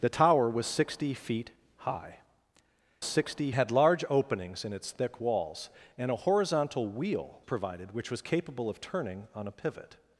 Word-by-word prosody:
The 120 Hz, -, +4 dB
tower 155 Hz, -3 st, +7 dB
was 115 Hz, 0 st, -1 dB
sixty 150 Hz, -2 st, 0 dB
feet 115 Hz, -1 st, -5 dB, 0.3 s
high, -, -, -6 dB, 0.8 s
sixty 150 Hz, -2 st, 0 dB
had 130 Hz, -2 st, +3 dB
large 155 Hz, +8 st, +7 dB
openings 95 Hz, -10 st, 0 dB
in 110 Hz, -, -5 dB
its 95 Hz, -, -6 dB
thick 125 Hz, -2 st, -4 dB
walls, 120 Hz, 0 st, -1 dB, 0.3 s
and 125 Hz, +1 st, -3 dB
a 125 Hz, -, +2 dB
horizontal 155 Hz, -, +2 dB
wheel 145 Hz, -, -4 dB
provided, 95 Hz, -6 st, -5 dB
which 120 Hz, +2 st, -6 dB
was 120 Hz, -1 st, -4 dB
capable 150 Hz, -9 st, -2 dB
of 100 Hz, -, -7 dB
turning 95 Hz, +4 st, -5 dB
on 105 Hz, -1 st, -7 dB
a 100 Hz, -, -7 dB
pivot. -, -, -7 dB
120 Hz, 160 wpm, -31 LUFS, 110-150 Hz, 0.8 s, tower